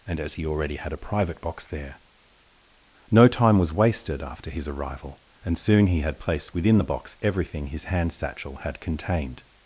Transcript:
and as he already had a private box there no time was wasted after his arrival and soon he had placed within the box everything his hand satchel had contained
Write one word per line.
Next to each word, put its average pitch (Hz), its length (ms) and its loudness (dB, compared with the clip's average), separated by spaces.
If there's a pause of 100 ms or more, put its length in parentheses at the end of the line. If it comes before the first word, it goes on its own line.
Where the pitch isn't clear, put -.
and 85 120 -4
as 76 160 -4
he 78 100 -6
already 76 300 -2
had - 180 -8
a - 140 -12
private 95 340 -2
box - 260 -8
there 71 320 -10 (1080)
no 113 180 8
time 113 320 6
was 80 140 2
wasted 101 500 0
after 67 260 -12
his 73 200 -6
arrival 69 500 -8 (240)
and 85 140 0
soon 104 300 6
he 85 140 2
had 76 180 -4
placed - 340 -2
within 104 240 4
the 98 80 6
box - 380 -6
everything 87 460 -2
his 78 180 -8
hand 87 260 0
satchel - 520 -8
had - 180 -8
contained 78 600 -4 (220)